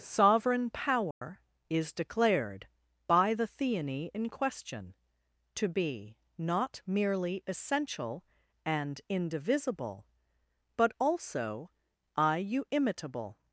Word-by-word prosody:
Sovereign 230 Hz, +4 st, +5 dB
power 200 Hz, -, -1 dB, 0.3 s
is 160 Hz, -1 st, 0 dB
declared 170 Hz, -, +1 dB, 0.4 s
by 185 Hz, +6 st, +6 dB
the 230 Hz, 0 st, 0 dB
theony 170 Hz, -, -2 dB
in 225 Hz, +2 st, -2 dB
question 110 Hz, -, -5 dB, 0.6 s
to 210 Hz, -, 0 dB
be 125 Hz, -, -3 dB, 0.2 s
not 175 Hz, +10 st, -1 dB
merely 190 Hz, -1 st, 0 dB
essential 280 Hz, -, -3 dB, 0.4 s
and 145 Hz, -3 st, -2 dB
indivisible, 170 Hz, -, -2 dB, 0.7 s
but 230 Hz, -1 st, +5 dB
also 175 Hz, -, -1 dB, 0.5 s
iUimitable. 165 Hz, -, 0 dB
185 Hz, 85 wpm, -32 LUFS, 150-230 Hz, 0.7 s, by